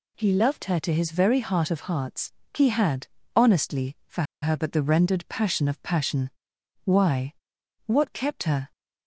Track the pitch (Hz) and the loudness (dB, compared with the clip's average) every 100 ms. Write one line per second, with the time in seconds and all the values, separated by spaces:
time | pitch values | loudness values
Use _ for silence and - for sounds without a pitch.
0 | _ _ 208 190 240 - - 175 - 160 | _ _ 0 2 0 0 -4 -2 0 -2
1 | 165 165 190 262 214 180 160 160 - 160 | -2 0 2 2 0 -2 0 -4 -4 -4
2 | 131 - - _ - - 277 214 185 131 | -4 -8 -14 _ -14 0 2 2 0 -2
3 | - - - - 247 180 - 135 131 - | -8 -20 -2 4 4 4 0 -4 -6 -8
4 | _ - 147 _ 156 151 156 160 139 160 | _ -6 -6 _ -2 -2 0 -2 2 2
5 | 180 185 - - 208 - 143 139 - 170 | 2 0 -4 -4 -2 0 -2 -2 -4 -2
6 | 139 139 131 _ _ _ _ _ - 190 | -2 -4 -4 _ _ _ _ _ 0 2
7 | 190 131 135 _ _ _ _ _ - 247 | 2 0 -4 _ _ _ _ _ -2 0
8 | 302 - 277 - 160 139 135 _ _ _ | 0 -4 -6 -4 -2 -2 -4 _ _ _